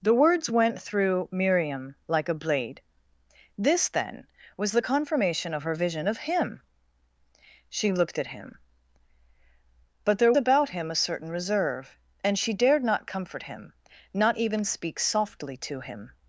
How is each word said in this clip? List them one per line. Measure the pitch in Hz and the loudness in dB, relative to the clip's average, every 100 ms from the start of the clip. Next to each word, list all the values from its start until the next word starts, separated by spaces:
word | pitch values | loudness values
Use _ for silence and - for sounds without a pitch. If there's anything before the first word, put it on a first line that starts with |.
The | 202 | 4
words | 233 311 349 285 | 6 6 4 0
went | 233 226 - | 2 2 0
through | - 208 190 185 180 | -4 0 2 0 -2
Miriam | 185 190 180 151 135 131 - - | 0 2 2 0 -4 -8 -14 0
like | 160 156 | 0 0
a | |
blade. | 156 156 143 117 - _ _ _ _ _ - _ | -4 0 0 -2 -10 _ _ _ _ _ -20 _
This, | - 214 349 - | 0 2 2 0
then, | - 113 - - _ - - | -2 -4 -8 -18 _ -20 -6
was | 202 | 0
the | 226 | 0
confirmation | 226 277 302 302 190 160 170 | 2 -2 0 0 0 0 -4
of | 156 | -4
her | 151 | -2
vision | 160 175 160 170 | -2 -2 0 -2
of | 220 | -2
him! | - 349 160 - _ _ _ _ _ _ _ _ _ _ _ | -2 0 0 -4 _ _ _ _ _ _ _ _ _ _ _
She | - 208 | -2 0
looked | 180 170 - | 2 0 0
at | 135 | -6
him. | - - - _ _ _ _ _ _ _ _ _ _ _ _ _ _ - | -8 -16 -20 _ _ _ _ _ _ _ _ _ _ _ _ _ _ 0
But | 208 | 4
there | 233 262 | 6 6
about | 247 277 277 | 4 4 2
him | 180 160 | -4 -4
a | 160 | -2
certain | - 170 160 | -2 -4 -6
reserve, | 170 180 208 160 127 131 _ _ _ | -6 -2 0 0 -4 -10 _ _ _
and | 202 202 | -2 0
she | - | -2
dared | 196 247 294 | 2 4 4
not | 247 208 - | 2 -2 -2
comfort | 190 180 139 | -8 -8 -10
him, | - 123 107 _ _ - _ | -12 -14 -16 _ _ -20 _
not | 196 214 - | 0 0 2
even | 226 214 202 | -2 -2 -4
speak | - 165 - | -6 -8 -4
softly | - 214 214 - 139 131 - | -2 0 -2 -6 -10 -10 -8
to | 135 | -8
him. | - 107 117 _ | -8 -14 -14 _